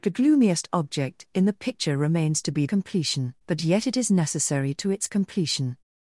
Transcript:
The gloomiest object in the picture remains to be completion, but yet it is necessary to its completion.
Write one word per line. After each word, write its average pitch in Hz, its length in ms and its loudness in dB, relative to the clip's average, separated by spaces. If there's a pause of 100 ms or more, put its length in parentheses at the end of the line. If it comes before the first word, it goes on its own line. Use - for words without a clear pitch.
The 208 60 0
gloomiest 247 640 4
object 147 640 -4
in 185 100 4
the 208 80 2
picture - 420 -4
remains 156 480 0
to - 80 -2
be 147 140 0
completion, 143 720 -2 (100)
but 160 180 -4
yet 180 240 2
it 254 80 -2
is 247 160 -2
necessary 143 640 0
to - 140 -6
its 196 180 -4
completion. 147 720 -2 (240)